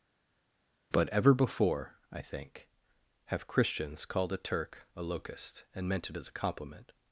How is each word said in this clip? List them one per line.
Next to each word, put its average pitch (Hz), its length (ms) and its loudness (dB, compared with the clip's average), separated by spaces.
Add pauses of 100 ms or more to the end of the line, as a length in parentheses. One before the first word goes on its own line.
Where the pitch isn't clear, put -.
(920)
But 85 200 6
ever 120 240 8
before, 98 640 0 (140)
I 78 100 -8
think, - 460 -10 (580)
have - 200 -4
Christians - 600 0
called 92 260 0
a 95 60 -2
Turk - 580 -4
a 87 80 -6
locust - 600 -6 (120)
and 92 120 -2
meant 95 220 0
it 80 60 -10
as 78 140 -8
a - 20 -14
compliment. - 640 -6 (180)